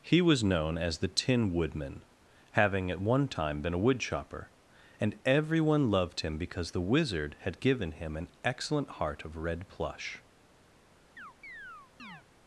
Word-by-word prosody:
He 160 - +6
was 160 -9 +6
known 85 -4 +1
as 85 -2 -1
the 95 - -1
Tin 120 -6 +2
Woodman, 80 -4 -4 0.5
having 100 -3 +3
at 90 - -4
one 125 +8 +3
time 75 - -3
been 85 +3 -2
a 90 - -1
woodchopper, 125 0 0 0.5
and 105 0 -1
everyone 155 -1 +4
loved 90 -3 +1
him 80 -2 -5
because 90 -1 -5
the 90 - -3
Wizard 90 - +1
had - - -6
given 125 -11 +1
him 80 -1 -9
an 80 +3 -7 0.2
excellent 140 +3 -1
heart - - -5
of 80 0 -13
red 85 +3 -5
plush. - - -7
95 Hz, 145 wpm, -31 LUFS, 80-130 Hz, 0.5 s, He